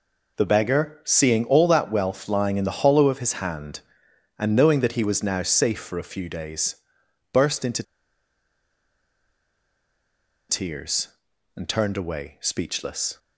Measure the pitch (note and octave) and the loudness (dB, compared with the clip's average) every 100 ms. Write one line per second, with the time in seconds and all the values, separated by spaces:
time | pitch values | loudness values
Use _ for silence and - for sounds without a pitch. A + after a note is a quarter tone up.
0 | _ _ _ - G2 G#2 A2 C#3 D3+ - | _ _ _ -2 2 4 4 0 0 -8
1 | - - C3 A2+ A#2 C#3+ E3+ D#3+ F#2+ G#2+ | -2 2 4 4 4 4 6 4 2 -2
2 | F#2+ F#2+ - G#2 G2+ G2 F#2+ - C#3+ D3 | -2 -4 -2 0 0 0 -2 2 4 6
3 | C#3+ C3 A#2+ - F#2 D#2+ D2+ D2+ _ _ | 4 2 -4 -4 -6 -6 -10 -14 _ _
4 | _ _ _ - G#2+ A2 D#3 D3 A#2+ - | _ _ _ -4 0 4 4 4 0 0
5 | G#2 G2+ G#2 F#2+ F2+ - B2 G#2 - F2 | 0 0 0 -2 0 0 0 -2 -6 -8
6 | D#2+ F#2+ F2 E2 D#2 D#2+ - - _ _ | -8 -8 -8 -8 -8 -6 -6 -6 _ _
7 | _ _ _ B2+ D3 - B2+ A#2 - _ | _ _ _ 2 2 0 -4 -4 -8 _
8 | _ _ _ _ _ _ _ _ _ _ | _ _ _ _ _ _ _ _ _ _
9 | _ _ _ _ _ _ _ _ _ _ | _ _ _ _ _ _ _ _ _ _
10 | _ _ _ _ _ - F#2 D2 D#2 - | _ _ _ _ _ -6 -4 -6 -6 -6
11 | - _ _ _ _ - F2 - G#2 G2 | -6 _ _ _ _ -12 -4 -2 0 -2
12 | E2+ D#2 C#2 _ - - E2 - C#2 - | -6 -6 -8 _ -6 -6 -6 -6 -8 -6
13 | - - _ | -8 -8 _